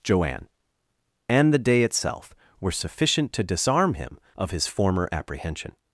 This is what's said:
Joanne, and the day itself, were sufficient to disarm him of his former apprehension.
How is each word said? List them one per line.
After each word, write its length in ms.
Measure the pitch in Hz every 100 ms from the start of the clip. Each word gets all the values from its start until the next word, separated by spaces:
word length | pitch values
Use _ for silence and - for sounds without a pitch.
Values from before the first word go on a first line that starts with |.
Joanne, 440 | - 95 78 57 - _ _ _ _ _ _ _ -
and 240 | 127 151
the 60 | 147
day 240 | 123 123
itself, 500 | 117 - - - - _ _ _
were 120 | 95
sufficient 640 | - - - 156 - 135
to 100 | -
disarm 520 | 95 90 - 147 190
him 220 | 90 65 - _ -
of 140 | 90
his 160 | 87 -
former 440 | - 98 92 90
apprehension. 640 | 78 - 71 85 80 - _ _